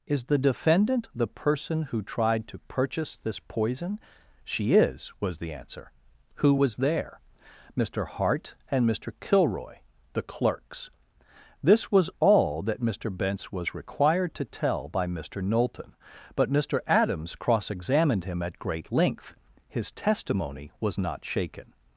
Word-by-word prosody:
"Is 140 -4 -1
the 145 +2 +3
defendant 185 - +3
the 120 -2 0
person 150 +2 -1
who 120 -7 -3
tried 110 +2 0
to - - -11
purchase 135 +4 -3
this 110 -2 -5
poison?" 125 - -3 0.4
"She - - 0
is," - - +4
was 90 -5 -3
the 80 -1 -7
answer. 70 -4 -12 0.4
"Who 145 -1 +5
was 135 -6 +2
there?" 145 +5 -1 0.6
"Mister - - -1
Hart - - -2 0.2
and 130 -3 +3
Mister 115 -2 -1
Kilroy, - - +2 0.3
the - - -1
clerks." - - -3 0.7
This 205 +10 +5
was 190 -4 +5
all 75 +2 +6
that 110 +3 -3
Mister 115 -1 -2
Bence 95 +1 -3
was 90 -3 -3
required 160 +4 +1
to 140 - -3
tell 70 - -2
by 90 +3 -1
Mister 90 +2 -6
Knowlton, 115 +6 -1 0.4
but - - +2
Mister 145 +1 +1
Adams 80 +2 +2
cross 115 -4 +1
examined 110 - +2
him 90 -1 -4
at 85 0 -5
great 80 -1 -5
length. - - +1 0.3
His - - -4
testimony 70 +2 -2
was 105 -3 -2
not 85 -7 -3
shaken. - - -4
115 Hz, 145 wpm, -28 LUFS, 95-145 Hz, 0.7 s, all